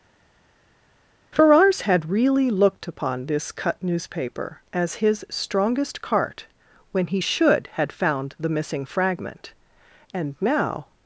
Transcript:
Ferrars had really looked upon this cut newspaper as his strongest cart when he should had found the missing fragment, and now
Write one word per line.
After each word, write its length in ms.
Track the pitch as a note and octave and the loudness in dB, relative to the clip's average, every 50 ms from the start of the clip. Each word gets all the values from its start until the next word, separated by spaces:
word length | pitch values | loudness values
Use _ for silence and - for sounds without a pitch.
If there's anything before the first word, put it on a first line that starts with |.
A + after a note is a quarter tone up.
| _ _ _ _ _ _ _ _ _ _ _ _ _ _ _ _ _ _ _ _ _ _ _ _ _ _ - | _ _ _ _ _ _ _ _ _ _ _ _ _ _ _ _ _ _ _ _ _ _ _ _ _ _ 4
Ferrars 480 | - D#4 D#4 D4 D#4 F#4+ G4 F#4 - | 6 8 8 8 8 8 6 4 2
had 280 | - G#3+ F#3 E3+ D3+ D#3+ | 0 2 2 2 2 0
really 420 | F#3 G#3+ B3 C4+ C4+ C4+ C4+ B3+ | 0 2 2 2 2 2 2 2
looked 340 | G#3+ F#3 G3+ G3 F#3+ _ - | 2 4 4 2 2 _ -14
upon 400 | - - - D#3 C3 B2+ B2+ B2+ | -14 -8 -4 -4 -4 -2 -4 -4
this 240 | D3 D3+ D3 - - | -2 -2 -4 -4 -6
cut 320 | - - - F3+ - _ | -12 -4 -4 -4 -4 _
newspaper 800 | F#3 F3+ F3 E3+ - - - F3 C3 A#2+ _ - - - - - _ _ | -4 -4 -4 -4 -4 -8 -8 -6 -6 -6 _ -8 -8 -8 -10 -16 _ _
as 220 | - F3+ F3 E3+ - | -4 -4 -2 -2 -2
his 300 | - A3 G#3+ G#3+ G#3 - - | 0 0 0 0 0 -6 -12
strongest 720 | - - - - - G3 G3 A3 B3 C4 C#4+ - - - | -10 -10 -8 -4 -2 0 0 0 0 -2 -4 -6 -8 -14
cart 460 | - - A#3 F#3+ C3 - - - - _ _ _ _ _ _ _ _ _ | -6 -2 0 0 0 -2 -8 -16 -20 _ _ _ _ _ _ _ _ _
when 160 | - F#3+ F3+ | -2 -2 -2
he 120 | C#3 F3+ | 0 -2
should 520 | G3 F3 - - - E4 D#4 F#3 - - - - | -4 -2 -4 -2 2 4 4 4 2 0 -6 -4
had 140 | - D3+ C#3+ | -4 -4 -4
found 460 | - - F#3+ E3 D3 C3+ C3+ C#3 - | -2 -2 -2 0 0 -2 -4 -8 -8
the 120 | - D#3 D#3+ | -6 -4 -2
missing 340 | D#3+ D3+ D3+ - - C#3 C#3 | -2 -2 -4 -4 -6 -6 -6
fragment, 720 | - - F#3 F#3 F#3+ F3+ E3 G2 - - - - - - _ _ _ _ _ _ _ _ _ _ _ | -6 -2 -2 0 0 -2 -4 -8 -12 -12 -14 -20 -20 -20 _ _ _ _ _ _ _ _ _ _ _
and 240 | - F#3 D#3+ C#3+ C#3 _ | -6 -6 -6 -6 -4 _
now 460 | F#3+ A3+ D4 C#4+ D#3 - - - C#3 _ _ _ _ | -2 0 0 0 0 -2 -4 -8 -10 _ _ _ _